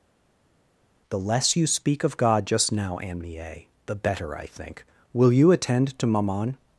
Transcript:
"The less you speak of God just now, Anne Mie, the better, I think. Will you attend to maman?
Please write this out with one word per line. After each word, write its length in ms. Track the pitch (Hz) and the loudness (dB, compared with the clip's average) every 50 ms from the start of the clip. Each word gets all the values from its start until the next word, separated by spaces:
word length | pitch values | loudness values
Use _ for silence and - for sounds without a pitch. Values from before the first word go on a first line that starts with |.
| _ _ _ _ _ _ _ _ _ _ _ _ _ _ _ _ _ _ _ _ _ _ | _ _ _ _ _ _ _ _ _ _ _ _ _ _ _ _ _ _ _ _ _ _
"The 80 | 107 98 | -6 -6
less 360 | 95 104 113 127 127 - - | -2 -2 -2 0 0 0 0
you 120 | 175 165 | 0 0
speak 360 | 151 - - _ 147 147 143 - | 0 -2 -2 _ -2 -2 0 -2
of 140 | 143 - | -4 0
God 300 | - 127 117 110 107 101 | 2 2 2 2 2 2
just 240 | - 113 110 - - | 0 0 0 0 0
now, 260 | 110 104 101 95 90 | -2 -4 -4 -6 -6
Anne 220 | - - 95 90 87 | -8 -8 -8 -8 -10
Mie, 480 | 85 85 82 80 80 80 78 78 - _ _ _ _ | -10 -10 -12 -12 -12 -14 -14 -16 -20 _ _ _ _
the 100 | - 107 | -10 -8
better, 400 | 101 - 107 98 - 92 76 76 | -2 -2 -2 -2 -2 -6 -10 -10
I 120 | 76 76 | -10 -12
think. 380 | - - - 82 - - - - _ _ _ _ _ - | -14 -14 -14 -14 -14 -14 -18 -20 _ _ _ _ _ 2
Will 180 | 120 127 123 | 4 6 6
you 200 | 120 131 147 180 | 8 8 8 6
attend 480 | 180 - - - 123 123 135 135 - - | 6 4 2 -2 0 0 0 0 -2 -2
to 80 | - | 0
maman? 500 | 117 110 107 104 98 95 101 107 123 135 _ _ _ _ | 0 2 2 0 0 -2 -2 -4 -4 -6 _ _ _ _